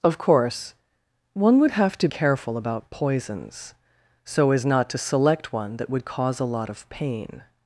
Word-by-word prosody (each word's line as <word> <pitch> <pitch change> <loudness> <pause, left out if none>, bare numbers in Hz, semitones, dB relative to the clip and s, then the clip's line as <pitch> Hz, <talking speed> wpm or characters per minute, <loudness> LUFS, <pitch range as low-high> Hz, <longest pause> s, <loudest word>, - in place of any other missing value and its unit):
Of 170 -2 +3
course, 120 -9 +2 0.6
one 220 +6 +6
would 305 0 +5
have 200 -3 +1
to 175 - +4
careful 140 -6 -1
about 115 -1 -6
poisons, 130 -8 -5 0.5
so 145 -3 +2
as 135 -1 +1
not 130 -3 +2
to 130 - -4
select 150 +4 +1
one 110 0 -6
that 120 +2 -7
would 130 -2 -3
cause 130 0 -3
a - - 0
lot 115 -3 -4
of 105 - -13
pain. 125 -8 -8
130 Hz, 175 wpm, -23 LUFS, 115-155 Hz, 0.6 s, one